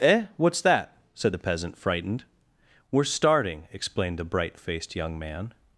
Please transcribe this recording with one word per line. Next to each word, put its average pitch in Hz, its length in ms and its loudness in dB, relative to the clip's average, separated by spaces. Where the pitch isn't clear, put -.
"Eh 202 220 4
what's 165 260 2
that?" 147 360 2
said 98 220 0
the 87 100 -6
peasant, 85 340 -2
frightened. 92 460 -2
"We're 139 100 4
starting," 117 720 0
explained 87 480 -4
the 85 40 -6
bright 85 320 -2
faced - 380 -8
young 82 240 -6
man. 78 360 -10